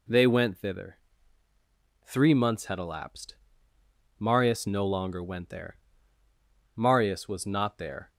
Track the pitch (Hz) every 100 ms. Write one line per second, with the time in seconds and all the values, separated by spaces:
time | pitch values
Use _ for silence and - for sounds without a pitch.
0 | - 120 127 120 120 92 101 92 92 -
1 | _ _ _ _ _ _ _ _ _ _
2 | - 131 151 139 120 110 - 92 85 80
3 | - - - - _ _ _ _ _ _
4 | _ _ 104 123 120 113 - 101 98 95
5 | 92 90 87 90 87 87 82 - _ _
6 | _ _ _ _ _ _ _ - 120 127
7 | 104 92 - 98 101 101 104 - 80 67
8 | -